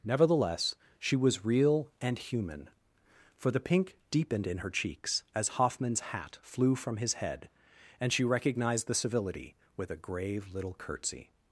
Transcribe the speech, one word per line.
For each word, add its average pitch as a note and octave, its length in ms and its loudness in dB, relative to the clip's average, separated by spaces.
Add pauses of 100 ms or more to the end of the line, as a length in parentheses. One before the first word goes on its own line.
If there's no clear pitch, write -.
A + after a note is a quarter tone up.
Nevertheless C3+ 720 2 (220)
she - 180 0
was B2+ 300 2
real C#3+ 440 4 (100)
and B2 180 -2
human, E2+ 520 -6 (680)
for - 160 0
the C3 80 0
pink F#3 380 0 (120)
deepened A#2 380 0
in F2+ 120 -2
her F2+ 140 -4
cheeks - 540 -4 (100)
as - 260 -2
Hoffman's B2 520 0
hat E2+ 300 -8
flew C3 340 2
from A#2 220 -6
his A#2 160 -2
head, - 360 -6 (500)
and B2+ 140 0
she C3 100 2
recognized A#2+ 640 2
the A#2+ 60 -2
civility F#2+ 600 -2 (200)
with F2+ 160 -6
a D#2+ 40 -4
grave F#2+ 580 -6
little F#2+ 200 -6
curtsy. - 580 -8 (200)